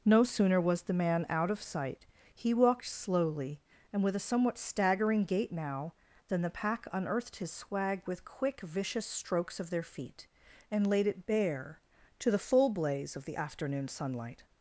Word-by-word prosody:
No 220 +2 +9
sooner 200 -6 +4
was 175 0 +2
the 190 - -1
man 170 -1 +2
out 165 +3 +1
of 210 0 -3
sight - - -6 0.3
he 235 0 0
walked 245 0 +5
slowly 155 -6 -1 0.3
and 200 -1 +1
with 195 0 +2
a 200 - -1
somewhat 240 +1 +2
staggering 210 +2 +3
gait 195 +4 0
now 155 -1 -5 0.4
than 185 -2 +1
the 175 -1 -1
pack 215 +5 -3
unearthed 205 +6 -2
his 180 -6 -6
swag 195 0 -3
with 180 0 -5
quick, 270 +1 -3
vicious 195 +5 -3
strokes 175 -3 -2
of 185 -2 -6
their 170 -1 -1
feet, - - -12 0.4
and 210 -1 +2
laid 205 0 +3
it 190 -3 -1
bare 160 -9 -1 0.4
to 240 - +2
the 205 - +3
full 260 +6 +5
blaze 145 -9 -2
of 135 - -9
the - - -8
afternoon 140 -2 -4
sunlight. 125 -3 -7
190 Hz, 175 wpm, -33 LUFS, 165-210 Hz, 0.4 s, No